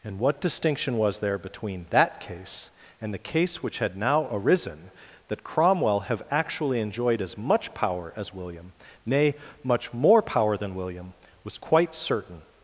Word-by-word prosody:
And 100 -4 -9
what 140 +4 +1
distinction 150 -7 0
was 105 -3 +1
there 100 -1 -1
between 95 -2 -9
that - - +4
case - - -11 0.3
and 110 -2 -6
the 95 - -6
case 175 +2 -1
which - - -5
had - - -1
now 140 +10 +2
arisen? 100 - 0 0.4
That - - -6
Cromwell 160 - +3
have 105 +1 -4
actually 145 -4 0
enjoyed 115 +2 0
as 95 - -6
much - - 0
power 90 -2 -3
as 105 -3 -7
William, 90 -1 -12 0.3
nay 140 +4 +3 0.3
much 125 -2 0
more 160 - +7
power 105 - +1
than 100 -2 -7
William, 90 0 -8 0.3
was - - -8
quite 160 +1 +3
certain. 125 - -3
110 Hz, 160 wpm, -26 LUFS, 95-145 Hz, 0.4 s, more